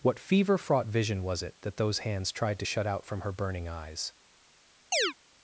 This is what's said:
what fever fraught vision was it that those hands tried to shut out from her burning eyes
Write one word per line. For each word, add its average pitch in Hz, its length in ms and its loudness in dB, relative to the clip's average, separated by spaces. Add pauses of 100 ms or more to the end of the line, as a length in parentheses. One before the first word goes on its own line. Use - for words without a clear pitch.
what 127 160 4
fever 196 400 4
fraught 135 300 2
vision 107 340 2
was 90 220 -2
it - 180 -12
that - 160 -6
those 107 220 2
hands 98 320 -2
tried 104 260 -2
to 101 80 -4
shut 104 240 -2
out 98 160 -2
from 98 180 -6
her 98 120 -4
burning 92 340 -4
eyes 80 460 -8 (1300)